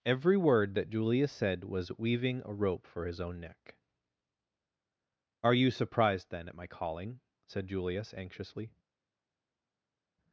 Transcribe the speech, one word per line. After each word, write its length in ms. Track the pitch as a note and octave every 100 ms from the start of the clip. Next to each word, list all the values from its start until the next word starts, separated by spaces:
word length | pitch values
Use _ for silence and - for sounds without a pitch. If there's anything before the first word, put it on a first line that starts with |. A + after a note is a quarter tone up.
Every 320 | A#2 C3 D#3+
word 380 | G3 E3 A#2 G2+
that 160 | G2 G2
Julius 420 | A2 A2+ B2 C#3
said 320 | - G2+ F2+
was 320 | G2 F#2+ F2+
weaving 460 | - A2+ A#2+ B2+ B2+
a 100 | G#2
rope 340 | G#2 G2+ F2+ -
for 180 | F2
his 160 | F2 E2+
own 180 | F2 F2
neck. 360 | D#2+ - - - _ _ _ _ _ _ _ _ _ _ _ _ _ _ _ _
"Are 100 | A#2
you 160 | B2 C3
surprised 600 | - A#2 - A2 F#2+ -
then 180 | F2 E2+
at 60 |
my 100 | E2+
calling?" 540 | F2 - F2 D#2+ G2+ B2 _ _
said 220 | _ G2+ F#2
Julius, 440 | F#2+ F2+ F#2 A2
anxiously. 640 | - F#2 - G2 - A2+ _ _ _ _ _ _ _ _ _ _ _ _ _ _ _ _